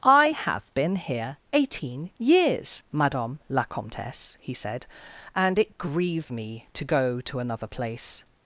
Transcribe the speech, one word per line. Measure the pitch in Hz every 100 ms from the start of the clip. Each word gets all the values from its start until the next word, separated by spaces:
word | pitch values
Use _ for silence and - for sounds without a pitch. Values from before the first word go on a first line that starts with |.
I | 262 277 302
have | 311 - 95 -
been | - 156
here | 190 - 120 117 143 _
eighteen | 294 269 - 131 123 170 _
years, | 240 359 330 156 - - _
Madame | 147 143 131 117 147 _
la | 135
Comtesse," | 117 - 107 - 104 - - -
he | -
said," | 123 104 123 - - - - -
and | 185 185 185
it | 180 -
grieve | 170 156 180 160 151
me | 117 110 113 -
to | -
go | 143 147 127 123
to | - 127
another | 123 113
place. | 110 - 117 120 - - - _